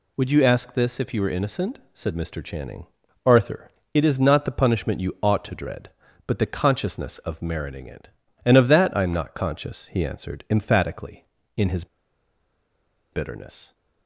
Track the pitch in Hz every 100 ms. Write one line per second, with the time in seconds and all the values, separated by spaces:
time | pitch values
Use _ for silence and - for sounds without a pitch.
0 | _ - 131 147 131 123 - - 123 -
1 | 131 107 98 87 101 - 190 277 _ -
2 | 104 82 80 - 78 78 65 50 - _
3 | _ _ 131 120 - - - _ _ 147
4 | 151 131 135 143 143 - 127 113 - 95
5 | 92 - 104 101 - - 69 - - _
6 | _ _ - 117 110 - 143 131 98 -
7 | 69 - - 85 85 80 71 67 64 -
8 | - _ _ _ 120 131 123 156 185 101
9 | 92 85 69 - 90 73 - - - 98
10 | 76 - - - - 107 - 104 87 -
11 | - - _ _ _ - 95 87 - _
12 | _ _ _ _ _ _ _ _ _ _
13 | _ 85 73 53 50 - - _ _ _